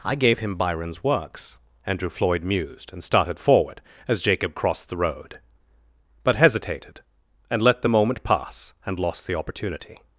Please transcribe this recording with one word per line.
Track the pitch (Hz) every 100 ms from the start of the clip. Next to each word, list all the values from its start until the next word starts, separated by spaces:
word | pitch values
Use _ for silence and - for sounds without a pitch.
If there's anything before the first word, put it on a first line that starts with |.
"I | 95
gave | 139 123 113
him | 107
Byron's | 90 90 82 85 80
works," | 135 123 76 - - - _ _
Andrew | - 92 90
Floyd | - 95 87
mused, | 87 98 80 - -
and | 90
started | - 110 82 85
forward, | - 120 73 - - - -
as | 107
Jacob | 104 92 87
crossed | - 95 80 -
the | 87
road; | 85 76 76 - _ _ _ _ _ _ _ _
but | -
hesitated, | 107 156 110 - 78 - - _ _ _ _ _
and | 117
let | 117 120
the | 120
moment | 113 107 127
pass, | - 85 - - - _ -
and | 92
lost | 90 - -
the | 85
opportunity. | - - 101 78 - - _